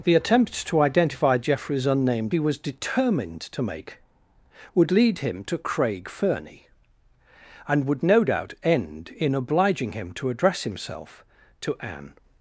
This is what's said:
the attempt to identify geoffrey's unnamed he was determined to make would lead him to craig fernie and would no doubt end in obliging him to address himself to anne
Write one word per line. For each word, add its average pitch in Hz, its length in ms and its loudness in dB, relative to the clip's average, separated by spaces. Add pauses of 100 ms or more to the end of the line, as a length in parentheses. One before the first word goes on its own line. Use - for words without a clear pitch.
the 170 120 4
attempt 220 520 2
to 160 140 2
identify 147 560 4
geoffrey's 135 480 -2
unnamed 127 500 2
he 175 100 0
was 151 180 0
determined 135 840 -2
to - 200 -8
make 80 360 -6 (760)
would 170 180 4
lead 220 260 4
him 101 280 -4
to 165 120 -4
craig 104 500 -2
fernie - 600 -4 (1000)
and 147 180 2
would 139 160 -2
no 202 220 4
doubt 95 300 -2 (100)
end 82 460 0
in 139 260 -2
obliging 139 560 0
him 92 220 -10
to 131 160 -6
address 170 340 0
himself - 640 -10 (340)
to - 200 -4
anne 71 340 -12 (260)